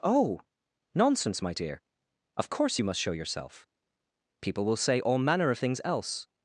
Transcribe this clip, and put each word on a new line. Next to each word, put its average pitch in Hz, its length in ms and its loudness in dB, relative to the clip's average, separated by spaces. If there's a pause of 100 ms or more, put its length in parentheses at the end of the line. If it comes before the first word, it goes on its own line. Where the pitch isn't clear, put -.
'Oh! 190 380 2 (540)
nonsense, 220 480 2
my 87 120 -4
dear; 76 280 -6 (560)
of - 120 -4
course - 300 0
you 110 60 0
must 95 160 -2
show 95 120 -2
yourself. 80 540 -8 (760)
People 101 220 -2
will 110 120 2
say 127 240 2
all 127 180 2
manner 151 320 2
of 120 80 0
things 127 300 -2
else. - 420 -4 (160)